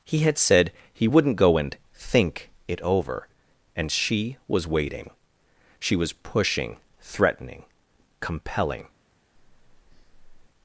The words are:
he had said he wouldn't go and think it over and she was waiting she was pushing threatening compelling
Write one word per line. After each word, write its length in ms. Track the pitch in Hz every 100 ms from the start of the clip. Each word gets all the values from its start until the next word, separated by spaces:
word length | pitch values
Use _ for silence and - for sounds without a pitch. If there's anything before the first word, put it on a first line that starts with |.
he 160 | - 156
had 180 | 156 147
said 340 | - 92 87 - -
he 140 | - 113
wouldn't 300 | 151 143 101
go 220 | 92 80
and 180 | 71 - _ -
think 540 | - 127 87 - - _ -
it 120 | 87
over 460 | 87 95 69 60 - _ _ _ _ -
and 140 | 78
she 480 | - - 110 113 135 -
was 200 | 98 82
waiting 420 | 78 73 - - _ _ _ _ _ _ _
she 180 | - 92
was 160 | 82
pushing 640 | - - 113 95 - 60 57 _ _
threatening 640 | - - 92 - 64 - - _ _ _ _ _
compelling 680 | - 80 - - 82 60 - _ _ _ _ _ - - - - _ - - - - - - _